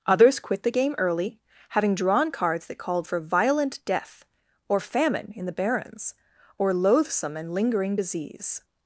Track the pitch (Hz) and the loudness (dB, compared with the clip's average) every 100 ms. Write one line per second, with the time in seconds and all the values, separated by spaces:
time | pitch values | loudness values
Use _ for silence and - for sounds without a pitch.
0 | - 180 240 269 - 196 240 240 277 294 | 2 8 8 6 -6 -4 -2 0 -2 0
1 | 185 170 185 - _ _ - 214 208 185 | 0 0 -4 -8 _ _ -4 0 2 2
2 | 185 214 320 - 175 165 - - - 180 | 2 2 0 -2 -2 -2 -8 -12 -4 -4
3 | 170 175 160 180 233 294 185 - - 185 | -2 -6 0 2 2 0 -2 -6 -4 -4
4 | - - _ _ _ _ _ 202 - 247 | -6 -20 _ _ _ _ _ -4 0 0
5 | 311 220 - 202 180 175 196 247 - - | 0 -2 -8 -10 -8 -4 -2 -4 -6 -12
6 | - - _ _ _ _ 190 185 185 269 | -14 -14 _ _ _ _ 0 2 4 4
7 | 302 - 151 156 165 180 240 220 190 202 | 2 -4 -6 -8 -6 -2 0 0 -2 -2
8 | 180 170 143 - - - _ _ | -4 -6 -8 -12 -12 -12 _ _